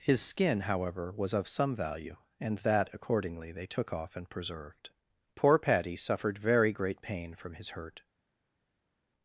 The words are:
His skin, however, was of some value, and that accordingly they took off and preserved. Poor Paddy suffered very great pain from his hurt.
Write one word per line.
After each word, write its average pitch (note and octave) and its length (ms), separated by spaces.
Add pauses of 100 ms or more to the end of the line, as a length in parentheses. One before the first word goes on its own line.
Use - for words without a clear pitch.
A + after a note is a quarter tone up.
His C3+ 180
skin, C#3+ 420
however, F#2 500
was G2+ 200
of G2+ 160
some C#3 280
value, D#2 420 (220)
and G#2+ 200
that G#2+ 320
accordingly E2+ 600
they E2+ 160
took - 260
off E2 220
and F2 120
preserved. E2 640 (460)
Poor D3 240
Paddy F2 360
suffered G#2 440
very A2 340
great G2 300
pain E2+ 320
from E2+ 180
his - 180
hurt. E2 300 (1200)